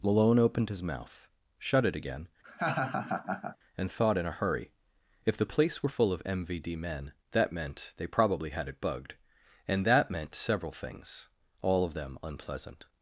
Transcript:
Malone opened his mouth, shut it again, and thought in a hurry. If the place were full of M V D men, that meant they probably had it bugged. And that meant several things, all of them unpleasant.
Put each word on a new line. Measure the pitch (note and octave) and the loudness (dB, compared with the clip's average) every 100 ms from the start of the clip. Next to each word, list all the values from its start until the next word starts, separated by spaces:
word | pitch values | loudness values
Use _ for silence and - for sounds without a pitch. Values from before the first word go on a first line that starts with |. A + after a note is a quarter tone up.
Malone | G#2 G#2+ A2 A#2+ | 6 6 8 8
opened | A#2 A#2+ G#2+ | 6 4 -2
his | F#2+ | -2
mouth, | F2 C2 - - - _ _ _ | -4 -6 -8 -18 -20 _ _ _
shut | - C3+ | 2 4
it | A2+ | 4
again, | D#2+ C#2 C2 F2 _ - - E3 - - - - F2 - F#2+ - - _ - | 0 -6 -8 -10 _ -20 -4 -2 0 -2 -4 -4 -6 -4 -6 -8 -12 _ -6
and | F#2 | -6
thought | - A2 F#2+ | 2 2 2
in | E2+ | -2
a | - | -2
hurry. | G2 C2 A#1 _ _ _ _ _ - | -2 -2 -6 _ _ _ _ _ -4
If | - | 0
the | G#2 | 0
place | - D#3+ - | 2 2 0
were | C#3 | -4
full | - A2 | 2 2
of | F2 | 2
M | - F#2+ E2+ | -2 -4 -2
V | F2 | -6
D | F2 E2 | -4 -6
men, | E2+ D2 C#2 _ _ | -4 -6 -8 _ _
that | A2+ - | 2 2
meant | E2 D2 C#2+ - - | 0 -6 -8 -12 -8
they | F2 | -2
probably | - A2 F2 D#2 | 2 4 2 -2
had | D#2+ C#2+ | -6 -8
it | C#2 | -4
bugged. | F2+ C2+ C#2 - _ _ _ _ - | -4 -4 -10 -18 _ _ _ _ -2
And | G2 G2 | 0 4
that | C3 - | 4 4
meant | E2+ D2+ - | -4 -6 -6
several | - G2+ E2 | -2 -2 -2
things, | - B1+ - - - - _ _ _ | -8 -10 -10 -12 -12 -14 _ _ _
all | F#2+ F#2 | 2 2
of | F2+ | 2
them | D#2 C#2 C2+ | -2 -8 -8
unpleasant. | D#2+ D2 - C#2 - - - _ | -8 -8 -8 -8 -8 -12 -20 _